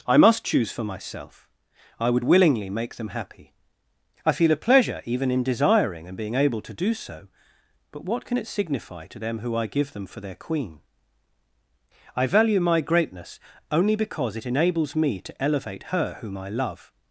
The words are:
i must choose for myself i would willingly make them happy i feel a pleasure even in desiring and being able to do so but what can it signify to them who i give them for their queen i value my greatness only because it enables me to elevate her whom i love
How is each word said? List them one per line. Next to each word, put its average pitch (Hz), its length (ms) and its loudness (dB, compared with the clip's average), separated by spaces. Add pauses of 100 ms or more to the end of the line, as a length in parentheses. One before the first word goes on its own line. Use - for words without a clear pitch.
i 127 100 6
must 208 260 8
choose 123 280 0
for - 120 -6
myself 92 640 -10 (520)
i 120 100 0
would 120 160 2
willingly 139 460 4
make 113 260 -4
them 110 140 -8
happy 92 440 -10 (720)
i 160 60 4
feel 160 200 2
a 151 60 4
pleasure 180 480 2
even 127 260 0
in 127 120 2
desiring 120 640 2
and 92 100 -8
being 110 180 -4
able 127 260 2
to 110 120 -14
do 185 220 -2
so 90 340 -10 (640)
but 147 100 -12
what 190 220 -4
can 240 120 -2
it 226 100 -4
signify 120 600 -4
to - 120 -16
them 113 200 -4
who 117 160 -4
i 113 100 0
give 139 280 -2
them 101 140 -8
for - 140 -12
their 95 140 -10
queen 104 460 -6 (1300)
i 131 120 2
value 208 320 2
my 170 220 2
greatness 143 580 -2 (320)
only 196 240 2
because 151 400 -4
it 110 100 -6
enables 151 500 0
me 143 260 0
to - 220 -8
elevate 135 420 -2
her 131 360 -2
whom 98 160 -8
i 95 120 -8
love 107 420 -6 (200)